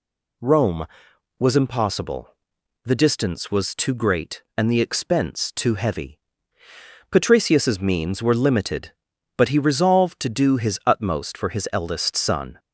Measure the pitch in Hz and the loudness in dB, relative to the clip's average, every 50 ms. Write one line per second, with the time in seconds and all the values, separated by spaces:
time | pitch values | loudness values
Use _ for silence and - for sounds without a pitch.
0 | _ _ _ _ _ _ _ _ 117 123 151 156 135 98 85 80 80 - - - | _ _ _ _ _ _ _ _ 0 2 4 4 4 2 0 -2 -6 -8 -12 -20
1 | - _ _ _ _ _ _ _ 123 131 117 143 135 - 123 123 110 98 - - | -20 _ _ _ _ _ _ _ 0 2 4 2 0 0 0 -2 -2 -2 -2 -6
2 | 87 73 67 64 60 _ _ _ _ _ _ _ _ _ _ _ _ 117 127 117 | -6 -6 -8 -8 -10 _ _ _ _ _ _ _ _ _ _ _ _ -2 0 2
3 | 151 147 - - 117 95 82 - - - 101 101 92 - - - - - 131 117 | 2 2 2 0 -4 -4 -4 -6 -8 -2 -2 -2 -2 -2 -8 -6 -6 -6 -4 -2
4 | 113 104 92 82 76 - - - _ _ _ - 110 113 120 117 113 - - - | 0 0 0 -2 -4 -10 -14 -18 _ _ _ -2 0 0 2 0 0 -2 -4 -8
5 | - _ 175 160 98 73 - - - - _ - - 123 110 98 113 110 - - | -2 _ 0 0 0 -4 -6 -8 -10 -8 _ -4 -2 -2 -2 0 -2 -4 -4 -4
6 | 71 67 - _ _ _ _ _ _ _ _ _ _ - - - - - - - | -10 -12 -14 _ _ _ _ _ _ _ _ _ _ -20 -20 -20 -20 -20 -20 -20
7 | _ _ - - - - 233 226 - - 165 139 - 131 110 90 98 98 92 82 | _ _ 0 0 6 6 4 4 6 2 2 2 2 0 -2 0 0 0 0 0
8 | 80 85 98 - 113 120 120 117 127 143 131 107 92 - 82 69 - - _ _ | -2 -4 -4 -2 0 0 0 2 2 2 2 2 0 -2 -6 -8 -8 -12 _ _
9 | _ _ _ _ _ _ _ - 123 113 135 147 131 151 139 131 175 185 185 185 | _ _ _ _ _ _ _ 0 0 2 2 2 2 2 0 2 2 4 4 4
10 | 185 175 - _ - 127 107 135 139 135 135 123 110 113 95 - _ 123 113 _ | 2 0 -2 _ -6 -6 0 2 2 2 2 2 0 -4 -4 0 _ 0 0 _
11 | 110 95 82 73 71 - - - - 92 - 104 - - - 101 85 82 85 76 | 0 -2 -2 -2 -4 -8 -10 -6 -6 -4 -4 -4 -6 -4 -4 -4 -4 -4 -6 -4
12 | - - - - - - 90 71 67 64 65 - _ _ | -4 -6 -4 -4 -2 -2 -2 -2 -4 -10 -14 -20 _ _